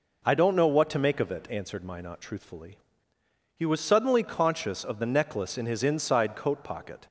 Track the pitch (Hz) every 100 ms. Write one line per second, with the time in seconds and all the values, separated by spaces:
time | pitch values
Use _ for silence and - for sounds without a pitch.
0 | _ _ 117 143 185 185 165 143 151 151
1 | 139 139 104 87 - 110 95 101 90 87
2 | 87 85 - 101 - 82 82 - _ _
3 | _ _ _ _ _ _ 165 156 - 208
4 | 254 247 - - 165 160 - 92 - 107
5 | 113 135 156 107 92 - 117 113 135 156
6 | - 123 110 - 147 147 - 160 - -
7 | -